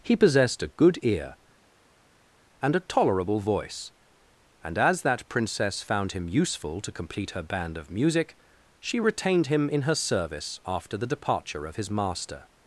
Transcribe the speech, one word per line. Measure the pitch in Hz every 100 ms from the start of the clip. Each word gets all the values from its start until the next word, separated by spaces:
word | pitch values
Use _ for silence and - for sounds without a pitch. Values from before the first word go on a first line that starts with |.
He | -
possessed | 233 196 135 127 -
a | 80
good | - 170 170
ear, | 127 95 65 - _ _ _ _ _ _ _ _ _ _ _ _
and | 135 180
a |
tolerable | - - 170 95 92 107
voice; | 101 98 - - - _ _ _ _ _ _ _
and | 82 85
as | 139 185
that | 143 120 -
princess | 123 110 - 104 -
found | - 107 98
him | 95 87
useful | 107 175 - 76 85
to | -
complete | - 85 - 95
her | 92
band | 80 98 85 80
of | 76
music, | 92 156 160 160 - _ _ _ _
she | - 240
retained | 220 - 190 180 143
him | 151 147
in | 147
her | 139
service | 156 - 107 82 73 - -
after | - 92 - 104
the | 120
departure | 147 - 95 - 76
of | 78 78
his | 95
master. | 104 98 - - 69 - _